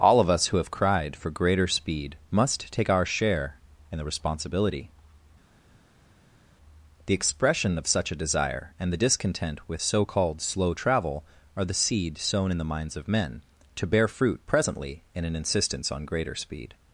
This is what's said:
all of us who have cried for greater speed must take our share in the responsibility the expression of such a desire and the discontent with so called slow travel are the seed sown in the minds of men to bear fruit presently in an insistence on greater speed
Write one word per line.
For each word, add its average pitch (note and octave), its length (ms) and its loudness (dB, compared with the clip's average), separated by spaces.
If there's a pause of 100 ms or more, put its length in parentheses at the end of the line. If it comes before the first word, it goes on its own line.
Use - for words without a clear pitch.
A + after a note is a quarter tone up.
all A2 180 8
of F2+ 120 6
us E2+ 160 4
who F#2+ 100 2
have E2+ 140 0
cried F2+ 440 0
for - 140 -8
greater F2+ 380 2
speed D2 500 -4 (140)
must - 420 0
take A2 160 0
our F#2 160 4
share D#2+ 540 -2 (320)
in E2 80 -6
the D2+ 60 -6
responsibility D#2+ 840 -4 (2250)
the G2+ 60 4
expression G#2 640 2
of D#2 80 -6
such - 240 0
a D2+ 120 -6
desire C#2+ 580 -2
and F2+ 140 0
the E2+ 100 0
discontent F2+ 640 -2
with E2 160 -6
so G#2 260 2
called E2+ 360 0
slow F2+ 320 0
travel E2+ 520 -2 (300)
are G2 80 -2
the F#2 100 -2
seed F2 440 0
sown F#2+ 340 0
in F2 60 0
the D#2+ 80 -2
minds D#2 320 -4
of D2+ 100 -8
men F#2+ 360 -2 (340)
to G2 100 -2
bear G#2+ 220 4
fruit - 360 0
presently - 600 -2 (100)
in F2 80 -2
an E2 140 -2
insistence - 520 -2
on D2 160 -6
greater D#2+ 300 -4
speed - 400 -12 (200)